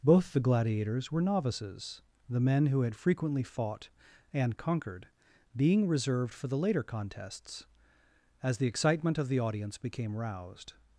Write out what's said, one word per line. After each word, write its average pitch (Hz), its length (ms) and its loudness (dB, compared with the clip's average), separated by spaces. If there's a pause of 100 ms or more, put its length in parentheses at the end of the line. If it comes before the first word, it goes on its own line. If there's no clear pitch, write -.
Both 170 300 6
the 143 80 2
gladiators 117 720 0
were 165 80 0
novices, 135 800 -4 (280)
the 120 120 0
men 139 280 4
who 135 140 2
had 117 140 -2
frequently 156 480 0
fought 110 460 -6 (420)
and 123 240 0
conquered 123 520 -4 (480)
being 180 320 4
reserved 127 440 0
for - 160 -10
the 135 100 -2
later 185 240 0
contests, - 840 -10 (760)
as 131 160 0
the 135 80 2
excitement 156 520 2
of 139 100 -2
the 131 120 2
audience 107 380 -2
became 113 380 -6
roused. 95 580 -8 (240)